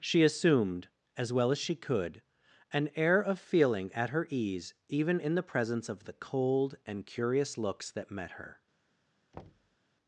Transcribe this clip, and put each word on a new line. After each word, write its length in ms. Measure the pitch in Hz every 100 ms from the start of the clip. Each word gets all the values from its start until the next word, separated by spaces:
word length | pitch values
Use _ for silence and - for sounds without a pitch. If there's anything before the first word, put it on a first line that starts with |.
She 200 | - 175
assumed, 640 | 156 - 175 135 98 90 - _ _
as 160 | - 117
well 200 | 123 123
as 80 | 143
she 160 | -
could, 480 | 170 - 117 85 117 _ _ _ _ _
an 160 | 147 151
air 260 | - 160 190
of 160 | 196 190
feeling 560 | - 180 139 104 92
at 180 | 117 117
her 180 | 151 165
ease 440 | 135 104 92 87 - _
even 320 | 147 156 175
in 160 | 151
the 80 | 175
presence 460 | 170 135 113 117 110
of 160 | 101
the 80 | -
cold 640 | - - 135 131 135 139 - -
and 180 | 101
curious 520 | - - 120 131 139 -
looks 340 | 104 92 -
that 200 | - -
met 200 | 101 87
her. 300 | - - - _ _ _ _ _ _ _ - - _ _ _ _ _